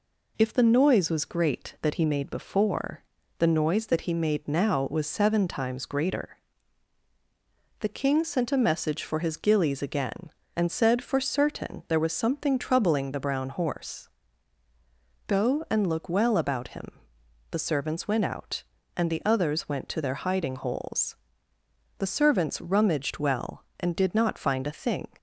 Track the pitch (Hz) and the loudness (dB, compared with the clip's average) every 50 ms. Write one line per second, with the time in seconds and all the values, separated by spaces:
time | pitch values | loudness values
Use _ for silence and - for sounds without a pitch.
0 | _ _ _ _ _ _ _ - 220 - - - 233 226 226 247 277 294 269 202 | _ _ _ _ _ _ _ 0 0 2 4 4 4 6 6 6 6 6 6 4
1 | 170 - 165 151 - _ - 170 170 156 127 - _ - - _ - 151 - - | 4 2 -2 -4 -4 _ -2 0 0 0 0 -2 _ -20 -12 _ -2 -2 0 2
2 | 160 151 147 143 139 - - 127 - - - 185 214 208 165 - - - - - | 0 2 2 -2 -2 -4 -6 -10 -10 -2 0 2 2 2 0 -2 -4 -6 -10 -12
3 | _ _ _ _ _ _ _ _ 170 165 165 156 151 156 180 220 220 - - 160 | _ _ _ _ _ _ _ _ 2 4 4 4 2 2 0 0 0 0 0 0
4 | - - 165 170 160 156 151 147 _ - 147 170 202 220 170 139 135 - - 160 | 0 -2 -2 0 0 0 -2 -2 _ -2 0 0 2 2 2 0 0 -2 -2 -4
5 | 147 - - - 208 214 208 214 196 175 - - 131 127 131 127 - - - 143 | -4 -4 -2 0 2 2 4 2 0 0 -2 -4 -4 -4 -4 -6 -8 -4 -2 -2
6 | 156 185 - - - - - _ _ _ _ _ _ _ _ _ _ _ _ _ | 0 0 -2 -4 -8 -10 -14 _ _ _ _ _ _ _ _ _ _ _ _ _
7 | _ _ _ _ _ _ _ _ _ _ _ _ _ _ _ _ - 208 _ - | _ _ _ _ _ _ _ _ _ _ _ _ _ _ _ _ -6 -6 _ -2
8 | - 269 285 311 320 - - 269 240 - 285 262 247 175 160 - - 156 151 - | 0 2 2 2 0 0 -2 -2 -2 0 0 2 2 2 2 0 -2 -4 -4 -4
9 | - - - 156 165 165 156 - - 208 214 208 175 143 139 - 147 135 - 143 | -6 -4 -4 -2 -2 -2 -4 0 2 2 4 4 2 0 0 -2 -6 -4 -4 -4
10 | 135 - - - - - _ _ _ _ _ - 170 170 - - 226 226 240 247 | -4 -4 -6 -10 -14 -16 _ _ _ _ _ -2 -2 -2 0 2 2 4 2 2
11 | - - - 269 - - - - 285 294 294 - - - - - - _ 160 156 | 0 -2 -2 -2 -2 -2 0 0 0 0 0 -4 -8 -8 -8 -12 -4 _ 0 0
12 | 156 165 - - - 233 285 - - 285 269 247 - - 254 254 214 180 151 139 | 0 0 -2 0 0 -2 -2 0 0 0 0 0 0 0 2 2 4 4 2 2
13 | 135 135 127 139 135 143 139 131 131 131 131 - 175 151 - - - - - - | 0 -2 -4 -4 -2 -2 -2 -2 -4 -4 -4 -2 -2 -2 -2 -4 -10 -14 -14 -14
14 | - _ _ _ _ _ _ _ _ _ _ _ _ _ _ _ _ _ _ _ | -18 _ _ _ _ _ _ _ _ _ _ _ _ _ _ _ _ _ _ _
15 | _ _ _ _ _ - 196 196 208 240 277 302 320 - - 214 208 175 160 160 | _ _ _ _ _ -2 0 2 2 2 0 0 -2 0 0 0 2 2 0 -2
16 | - - 170 196 226 240 226 180 143 147 135 123 123 - - - - - - - | -2 -2 0 2 2 2 2 2 0 0 -2 -4 -6 -8 -12 -12 -12 -12 -14 -20
17 | - _ _ _ _ _ _ _ _ _ - 160 - - 156 143 139 156 156 170 | -20 _ _ _ _ _ _ _ _ _ -6 -6 -2 0 -2 0 0 -2 -4 -4
18 | - - 208 226 196 123 101 - - _ - - - _ _ _ _ _ _ - | -2 -2 0 0 0 -2 -4 -6 -8 _ -10 -10 -10 _ _ _ _ _ _ -2
19 | 175 165 165 156 - 208 226 214 180 151 151 156 - - 147 135 - - - - | 0 0 0 -2 2 0 2 2 2 0 -2 -4 -4 -4 -4 -4 -4 -4 -6 -4
20 | 151 131 135 - - 185 185 190 160 135 131 127 - 127 - - 50 50 - - | -2 -2 -4 -2 -2 -2 -2 0 -2 -2 -4 -4 -4 -4 -4 -4 -6 -6 -6 -6
21 | - - - _ _ _ _ _ _ _ _ _ _ _ _ _ _ _ _ _ | -6 -6 -8 _ _ _ _ _ _ _ _ _ _ _ _ _ _ _ _ _
22 | 190 190 - - 294 302 262 202 165 151 - - - 170 190 208 220 202 160 139 | -6 -6 0 2 4 4 4 4 0 0 -4 -8 -4 -2 0 2 2 2 2 0
23 | 139 - - - 151 143 131 120 - - - - _ _ _ - - 175 170 - | -2 -6 -6 -2 0 0 0 0 -4 -8 -10 -12 _ _ _ -4 -4 -2 0 0
24 | 190 185 185 220 226 214 - - - 147 131 131 131 147 - - - 247 196 123 | 0 2 2 2 2 2 -2 -2 -2 -2 0 0 -2 -4 -6 -4 -4 -2 -2 -2
25 | - - _ - | -6 -10 _ -20